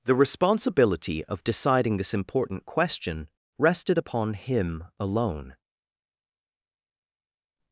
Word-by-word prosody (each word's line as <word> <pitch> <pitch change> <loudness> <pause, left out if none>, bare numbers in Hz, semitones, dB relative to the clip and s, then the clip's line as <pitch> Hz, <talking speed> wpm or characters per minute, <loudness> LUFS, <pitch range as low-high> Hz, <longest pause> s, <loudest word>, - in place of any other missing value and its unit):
The 130 - +3
responsibility 140 - +3
of 100 -4 -8
deciding 120 -2 +2
this 95 0 -1
important 100 -1 -3
question 90 - -2 0.3
rested 170 +3 +3
upon 110 -9 -2
him 95 -8 -3
alone. 95 - -3
110 Hz, 85 wpm, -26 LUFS, 95-140 Hz, 0.3 s, The